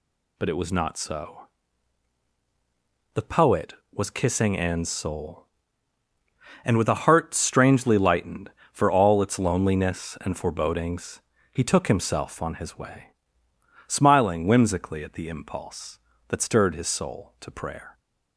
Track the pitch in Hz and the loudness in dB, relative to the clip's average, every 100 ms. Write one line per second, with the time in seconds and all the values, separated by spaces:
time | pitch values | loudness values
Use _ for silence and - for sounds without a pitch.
0 | _ _ _ _ 92 82 85 92 80 - | _ _ _ _ -4 -4 -2 -2 -2 -6
1 | - 76 78 - - _ _ _ _ _ | -10 -10 -10 -18 -20 _ _ _ _ _
2 | _ _ _ _ _ _ _ _ _ _ | _ _ _ _ _ _ _ _ _ _
3 | _ - - - 151 87 69 - _ - | _ -8 -4 2 4 2 -4 -18 _ -8
4 | 101 - 127 - 107 92 85 85 82 - | -6 -2 -2 0 0 0 -2 -2 -4 -6
5 | 82 76 76 85 _ _ _ _ _ _ | -6 -8 -10 -14 _ _ _ _ _ _
6 | _ _ _ _ - - 120 113 113 110 | _ _ _ _ -20 -8 0 2 2 2
7 | - 160 - - - 131 127 135 123 107 | 4 4 4 -4 0 4 4 4 4 4
8 | 95 87 85 87 98 _ _ - 104 92 | 4 2 -2 -14 -16 _ _ -2 2 4
9 | 101 104 98 - 90 87 98 95 95 90 | 6 4 0 -2 0 2 2 2 0 -4
10 | - - 95 90 90 78 78 85 85 90 | -12 -10 -8 -4 -6 -2 -4 -2 -6 -8
11 | - - _ _ _ - 127 185 - 117 | -12 -20 _ _ _ -4 0 0 2 -2
12 | - 80 69 - 80 80 80 - - - | 0 -4 -6 -8 -8 -8 -12 -12 -16 -16
13 | - _ _ _ _ _ _ - - - | -20 _ _ _ _ _ _ -20 -10 4
14 | 143 143 107 85 85 123 113 90 - 78 | 6 6 4 0 4 4 4 0 -6 -12
15 | 76 - 80 78 73 71 - - - - | -10 -12 -10 -10 -10 -12 -12 -18 -20 -20
16 | _ _ _ - - 113 95 82 82 - | _ _ _ -6 0 2 2 0 -6 -6
17 | 71 - - _ - - 71 - - _ | -8 -12 -18 _ -18 -12 -10 -12 -18 _
18 | _ _ _ | _ _ _